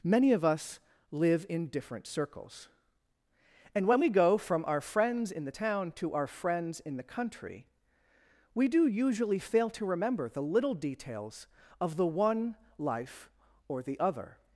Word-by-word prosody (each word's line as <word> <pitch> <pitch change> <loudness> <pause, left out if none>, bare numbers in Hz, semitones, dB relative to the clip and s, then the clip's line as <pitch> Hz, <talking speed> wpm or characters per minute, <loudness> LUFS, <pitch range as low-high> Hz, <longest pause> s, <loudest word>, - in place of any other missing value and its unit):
Many 230 +9 +6
of 215 -8 +4
us 160 -1 +1 0.3
live 165 +3 +3
in 165 0 -3
different 130 - -8
circles; - - -7 1.1
and 205 -1 +1
when 245 +3 +7
we 335 - +5
go 190 0 +6
from 175 -6 -1
our 150 -1 0
friends 225 +5 +1
in 160 -5 -7
the 135 - -7
town 200 +1 -2
to 165 0 -5
our 145 -1 0
friends 170 -1 -3
in 145 -4 -8
the 130 - -8
country, 235 - -8 0.9
we 255 +3 +4
do 330 +2 +5
usually 235 -4 +1
fail 225 +4 +2
to 215 -1 -6
remember 195 - -1
the 140 +4 -5
little 240 - +2
details 125 -8 -8 0.3
of 175 -3 -2
the 185 -2 +3
one 220 +6 +1 0.2
life 130 -5 -5 0.4
or 130 -3 -5
the 135 +1 -7
other. 185 +1 -2
180 Hz, 160 wpm, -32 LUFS, 155-225 Hz, 1.1 s, when